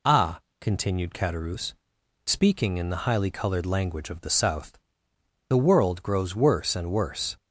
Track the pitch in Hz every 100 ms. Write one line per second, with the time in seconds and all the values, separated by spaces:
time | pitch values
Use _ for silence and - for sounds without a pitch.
0 | 139 147 85 85 _ _ - 98 101 92
1 | 87 - 90 82 82 90 - - _ _
2 | _ _ - - 202 196 101 87 87 87
3 | - 113 98 - 101 92 87 95 92 82
4 | 73 82 - - 104 73 - _ _ _
5 | _ _ _ _ _ 127 147 185 92 90
6 | - 98 92 101 143 95 - 90 87 101
7 | 87 - - - _